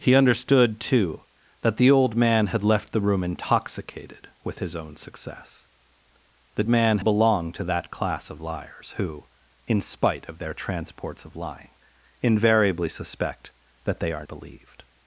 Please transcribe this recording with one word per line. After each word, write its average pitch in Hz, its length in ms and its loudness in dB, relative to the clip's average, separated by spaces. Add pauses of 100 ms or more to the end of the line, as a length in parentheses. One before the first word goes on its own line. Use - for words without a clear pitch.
He 127 140 4
understood, 123 640 4
too, 92 460 0 (360)
that 113 160 0
the 127 140 6
old 131 240 4
man 113 320 4
had 101 160 -2
left 104 280 2
the 113 80 0
room 101 240 2
intoxicated - 1040 -4 (140)
with 92 140 -6
his 85 180 -6
own 78 200 -10
success. - 720 -14 (880)
The 113 120 0
man 113 320 4
belonged 104 560 2
to 98 100 -6
that 87 280 -4
class 87 360 -4
of 78 120 -12
liars, 80 560 -10
who, 78 320 -6 (400)
in 107 120 2
spite - 480 -2
of 82 100 -14
their 80 160 -8
transports - 720 -8
of 85 120 -16
lying, 80 320 -10 (520)
invariably 107 680 2
suspect - 640 -8 (320)
that - 160 -4
they 85 100 -2
are 76 160 -8
believed. - 560 -18 (240)